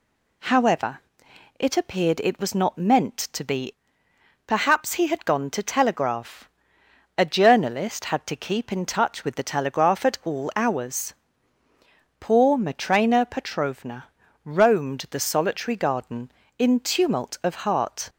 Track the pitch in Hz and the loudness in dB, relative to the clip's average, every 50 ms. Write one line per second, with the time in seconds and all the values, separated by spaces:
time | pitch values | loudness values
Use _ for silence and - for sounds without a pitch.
0 | _ _ _ _ _ _ _ _ - - 247 262 240 226 175 - - 110 139 - | _ _ _ _ _ _ _ _ -2 0 2 4 4 4 2 2 -2 -8 -8 -12
1 | _ _ _ _ _ _ - - - _ _ _ - 269 - 349 - - - 190 | _ _ _ _ _ _ -20 -20 -20 _ _ _ -2 0 0 -2 -4 -2 -4 0
2 | 175 165 160 - - 185 - - 196 - - 190 185 - _ - 175 196 262 254 | 2 2 2 2 0 -2 -2 -2 -6 -2 0 0 0 0 _ -2 2 4 4 4
3 | 160 - _ - - - - - 151 - 139 131 131 - _ _ _ _ _ _ | 2 0 _ -10 -12 -10 -8 -10 -4 -4 -4 -4 -4 -8 _ _ _ _ _ _
4 | _ _ _ _ _ _ _ _ _ - 220 214 - 277 311 302 - - - - | _ _ _ _ _ _ _ _ _ -2 -2 0 2 2 2 2 0 -8 -2 -2
5 | 349 302 320 - - - 151 139 139 139 - - 202 - - 269 269 233 - - | 0 0 0 -2 0 0 0 0 -2 -4 -6 -6 -6 -2 0 2 2 2 0 0
6 | 139 123 117 117 117 - - - - _ _ _ _ _ _ _ _ _ _ _ | -2 -2 -2 -4 -8 -14 -20 -20 -20 _ _ _ _ _ _ _ _ _ _ _
7 | _ _ _ - 185 160 - 185 196 220 247 226 160 117 117 131 175 220 - - | _ _ _ 0 0 0 2 4 6 8 6 6 4 -2 -4 -6 -6 -6 -8 -10
8 | - - 160 151 _ - 156 - - - 196 226 233 - - 185 180 - - 214 | -4 -4 -4 -4 _ -8 -10 -10 -6 -4 -4 -4 -4 -4 -6 -6 -6 -4 0 0
9 | 233 - - - - 147 135 - 135 - - 143 139 139 - 156 156 170 190 - | 0 0 -2 -6 -8 -6 -6 -6 -8 -4 -4 -2 -2 -2 0 2 4 4 2 2
10 | - 262 254 - _ 170 151 135 135 156 - 208 226 240 190 135 123 123 - - | 0 0 0 0 _ -6 -4 -4 -6 -4 -2 0 0 0 0 -2 -6 -6 -8 -8
11 | - - - _ _ _ _ _ _ _ _ _ _ _ _ _ _ _ _ _ | -8 -10 -14 _ _ _ _ _ _ _ _ _ _ _ _ _ _ _ _ _
12 | _ _ _ _ - - 220 233 254 269 285 262 208 147 131 - - - 185 202 | _ _ _ _ 0 2 4 4 6 4 2 2 -2 -4 -6 -8 0 2 2 4
13 | 220 226 240 240 247 _ - 262 - - - 175 147 139 131 - - 127 120 123 | 4 4 4 2 2 _ -6 -10 -10 -6 -4 -2 -2 -2 -4 -6 -12 -12 -12 -12
14 | - _ _ _ _ _ _ _ _ 151 151 175 214 233 226 175 143 135 135 131 | -16 _ _ _ _ _ _ _ _ -6 2 4 6 6 6 2 0 -4 -6 -8
15 | - _ - 139 - - - 151 160 196 - - - - 233 196 - 143 131 127 | -10 _ -8 -6 -6 0 0 0 0 0 -4 -4 -4 -4 -4 0 0 0 0 -2
16 | - _ 120 120 123 - _ _ _ _ _ - 247 247 254 240 _ - - - | -6 _ -10 -10 -10 -12 _ _ _ _ _ 0 2 2 2 2 _ -2 0 0
17 | 370 311 190 127 123 - - - - 180 - - - 214 190 139 117 - _ - | 0 2 0 -2 -4 -6 -10 -4 -4 -4 -4 -2 -2 -2 0 0 0 -2 _ -12
18 | - - _ | -14 -12 _